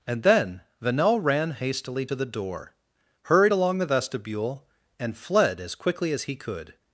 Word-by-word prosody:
And 120 Hz, -2 st, -5 dB
then 90 Hz, -1 st, +4 dB, 0.2 s
Vanel 155 Hz, -, +3 dB
ran 150 Hz, +3 st, +2 dB
hastily 135 Hz, -1 st, -4 dB
to 140 Hz, -, -4 dB
the 135 Hz, 0 st, -3 dB
door, 105 Hz, -7 st, -8 dB, 0.5 s
hurried 195 Hz, +6 st, +6 dB
along 185 Hz, -1 st, +2 dB
the 185 Hz, -, 0 dB
vestibule, 130 Hz, -1 st, -3 dB, 0.3 s
and 115 Hz, -3 st, -5 dB
fled 175 Hz, -, +2 dB
as 90 Hz, -1 st, -8 dB
quickly 175 Hz, -2 st, -2 dB
as 145 Hz, -, -2 dB
he 140 Hz, -, -6 dB
could. -, -, -10 dB
135 Hz, 165 wpm, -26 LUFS, 115-165 Hz, 0.5 s, hurried